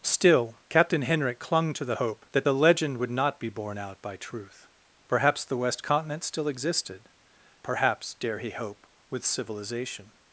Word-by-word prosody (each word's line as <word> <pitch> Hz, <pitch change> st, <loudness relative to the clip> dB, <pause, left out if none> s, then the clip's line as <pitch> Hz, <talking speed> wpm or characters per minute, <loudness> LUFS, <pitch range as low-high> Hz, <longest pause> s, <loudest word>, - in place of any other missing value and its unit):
Still, 120 Hz, -11 st, +5 dB
Captain 165 Hz, -2 st, +4 dB
Hinrik 130 Hz, -3 st, 0 dB
clung 160 Hz, -2 st, +1 dB
to 145 Hz, -, -5 dB
the 120 Hz, -3 st, -2 dB
hope 110 Hz, -2 st, -4 dB
that 140 Hz, +1 st, +1 dB
the 140 Hz, -2 st, +4 dB
legend 155 Hz, -2 st, +5 dB
would 125 Hz, 0 st, -3 dB
not 135 Hz, +3 st, 0 dB
be 115 Hz, -, -6 dB
borne 105 Hz, -2 st, -8 dB
out 100 Hz, -1 st, -11 dB
by 100 Hz, -2 st, -9 dB
truth. 100 Hz, -1 st, -13 dB, 0.4 s
Perhaps -, -, +3 dB
the 135 Hz, -, -4 dB
west 125 Hz, 0 st, -1 dB
continent 150 Hz, +2 st, -1 dB
still 155 Hz, -2 st, -3 dB
existed; 145 Hz, -, -2 dB, 0.5 s
perhaps, -, -, 0 dB
dare -, -, -4 dB
he -, -, -6 dB
hope, -, -, -9 dB, 0.2 s
with -, -, -6 dB
civilization. 110 Hz, 0 st, -4 dB
130 Hz, 170 wpm, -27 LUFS, 115-155 Hz, 0.5 s, Still